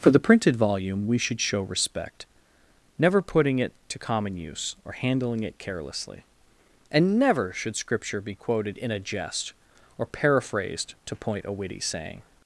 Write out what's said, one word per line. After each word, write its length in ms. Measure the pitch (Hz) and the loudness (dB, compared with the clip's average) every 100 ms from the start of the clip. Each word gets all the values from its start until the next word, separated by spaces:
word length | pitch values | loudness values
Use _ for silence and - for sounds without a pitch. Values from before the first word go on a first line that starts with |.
For 80 | - | 8
the 100 | 139 | 6
printed 380 | - 226 180 117 | 8 8 8 4
volume 480 | 107 98 95 95 | 2 2 -2 -2
we 140 | 101 120 | 0 0
should 200 | - 113 | 0 -2
show 220 | - 104 | -2 -2
respect, 640 | 95 95 - 85 82 _ - _ _ _ _ _ _ - | -2 -2 -2 -4 -8 _ -20 _ _ _ _ _ _ 2
never 240 | 165 196 | 4 4
putting 380 | 170 160 143 131 | 2 2 2 2
it 140 | 117 _ _ | -2 _ _
to 100 | - | -10
common 360 | - 113 104 | -2 -2 -2
use, 400 | 90 78 - - - | -6 -8 -8 -10 -10
or 100 | - | -14
handling 500 | - 127 131 123 117 | -4 -2 0 0 -2
it 160 | 107 - | -4 -8
carelessly. 640 | - 90 71 - - 50 _ _ _ _ _ _ _ | -8 -8 -8 -10 -10 -14 _ _ _ _ _ _ _
And 280 | 151 185 214 | 4 4 4
never 340 | 269 165 95 | 4 2 0
should 240 | - 113 107 | -4 -6 -6
Scripture 420 | - 113 - 104 | -2 -2 -2 -6
be 140 | 104 | -8
quoted 440 | 98 - 113 104 95 | -8 -2 -2 -2 -6
in 120 | 120 | -4
a 100 | 107 | -4
jest, 540 | 98 101 80 - - - _ _ _ - | -4 -6 -6 -6 -8 -14 _ _ _ -8
or 80 | 117 | -8
paraphrased 880 | - 151 135 - 107 92 - - - | 0 2 2 0 -6 -4 -8 -10 -12
to 100 | - | -14
point 300 | 107 - 101 98 | -8 -6 -6 -6
a 60 | |
witty 260 | 101 95 - | -8 -8 -6
saying. 440 | - 87 80 98 - _ | -6 -6 -10 -14 -20 _